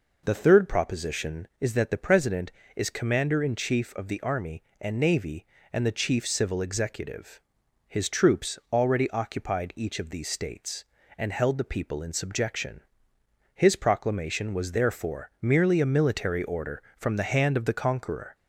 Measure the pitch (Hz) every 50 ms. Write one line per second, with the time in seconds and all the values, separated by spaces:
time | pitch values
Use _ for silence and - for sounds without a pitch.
0 | _ _ _ _ _ 107 104 - - 151 185 202 196 - - 95 80 - 92 82
1 | 85 78 76 - - 80 78 80 87 - _ _ - 123 110 120 113 - 101 -
2 | - - 185 190 139 117 92 90 90 87 - _ - - - - 107 - _ -
3 | 120 117 120 127 139 147 151 151 147 139 117 - - - 127 120 117 - - -
4 | 98 98 101 101 - 120 139 131 92 80 80 80 _ _ _ _ - 104 107 117
5 | 143 170 175 131 92 78 78 82 _ _ _ _ _ _ - 117 120 117 107 -
6 | - - 131 120 - - - - 113 92 92 92 92 92 98 113 110 107 - -
7 | - - - - - - - - _ _ _ _ _ _ _ _ _ _ - 104
8 | 98 - - - - 160 104 - - - - - _ _ - 120 123 127 131 123
9 | 131 - - 113 113 - - 135 - - 101 90 90 90 - - 113 104 - -
10 | 90 78 90 85 76 - - - 87 73 58 - _ - - - - _ _ _
11 | _ _ - - 110 107 - - 127 127 139 135 127 _ - 95 85 _ 76 73
12 | 82 85 85 - - 95 98 - 113 110 - - - - 55 - _ _ _ _
13 | _ _ _ _ _ _ _ _ _ _ _ - 175 196 - - - 117 101 -
14 | - 110 104 98 80 80 - - 104 110 98 92 90 90 87 113 123 120 - -
15 | - 82 73 69 - - _ _ - 117 135 156 180 185 180 165 147 135 135 147
16 | 156 139 110 - - 95 87 87 90 - 87 82 76 71 71 - _ - _ _
17 | - 120 110 104 95 - - 135 139 143 139 123 113 - 113 - - 127 127 127
18 | - - 82 60 - - - _ _